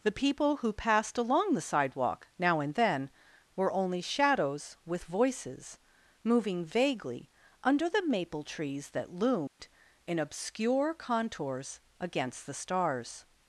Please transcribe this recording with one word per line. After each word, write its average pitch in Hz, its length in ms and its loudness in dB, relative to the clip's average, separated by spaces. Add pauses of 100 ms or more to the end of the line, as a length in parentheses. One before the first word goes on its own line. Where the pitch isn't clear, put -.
The 214 200 -2
people 285 340 2
who 220 160 -2
passed 220 460 2
along 302 340 2
the 190 80 2
sidewalk, 131 640 0 (120)
now 175 200 4
and 147 140 -2
then, 151 380 2 (440)
were 185 160 2
only 180 300 0
shadows 175 840 0
with 175 200 -4
voices, 190 720 -2 (460)
moving 214 420 2
vaguely 202 640 -2 (340)
under 294 240 4
the 381 200 2
maple 175 360 -2
trees 143 460 -6
that 123 240 -4
loomed 180 540 0 (400)
in 175 100 -2
obscure 254 760 -2
contours 165 880 -4 (180)
against 147 480 -4
the 139 80 -10
stars. 160 720 -2 (220)